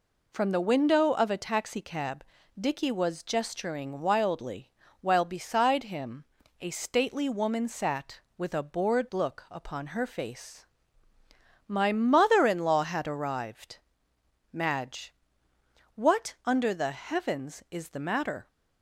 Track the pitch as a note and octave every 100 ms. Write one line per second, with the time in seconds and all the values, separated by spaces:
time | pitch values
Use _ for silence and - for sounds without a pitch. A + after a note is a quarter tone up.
0 | _ _ _ - G3+ F3+ F#3 C4 D4 D#4
1 | D#4 - G#3+ G3 - A3 - A3 - E3
2 | C3+ C#3 - _ _ - A#3+ D4 C#4+ G3+
3 | F3 E3 - A3+ A3+ - F#3 D3+ C#3 C#3
4 | E3+ G#3+ G#3 E3 B2 G2 - _ _ _
5 | F#3 F3+ F3 F3+ - A3+ A#3+ C#4 A#3 E3+
6 | B2+ B2+ - _ _ _ F3 - - A#3+
7 | C4+ C#4+ C#4+ G#3 G#3+ A3+ A#3 - F3+ C#3
8 | - - _ - F3 D#3+ D3 F3 G3 A#3+
9 | B3 F#3+ D3+ - - E3 - D3 C#3+ G#3+
10 | B3 - A#2+ B2+ - - _ _ _ _
11 | _ _ _ - _ _ - G3+ G3+ G#3+
12 | A#3 D4 G#4 A4 B3+ F3 E3 D#3 D#3 F3
13 | D3+ D3 C#3+ C3+ A2+ - - - _ _
14 | _ _ _ _ _ D#3+ E3 C#3 B2+ -
15 | - _ _ _ _ _ _ _ _ -
16 | B3+ G#4+ - - - C4 A#3+ F3+ C#3 -
17 | - E4+ D4+ D3 C3+ - - F3 D#3+ C#3+
18 | D3+ A#3 D4 B2+ - _ _ _